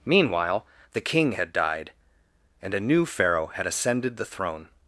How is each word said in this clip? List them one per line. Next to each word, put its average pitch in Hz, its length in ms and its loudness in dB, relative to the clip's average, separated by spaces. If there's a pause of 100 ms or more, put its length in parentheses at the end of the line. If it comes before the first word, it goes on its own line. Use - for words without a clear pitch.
Meanwhile 101 600 2 (280)
the 113 80 0
king 156 320 2
had 87 220 -4
died, 78 380 0 (720)
and 95 100 -4
a 101 80 0
new 156 240 4
Pharaoh 87 460 -2
had 92 160 -6
ascended 120 500 -2
the 107 80 -6
throne. 82 440 -8 (180)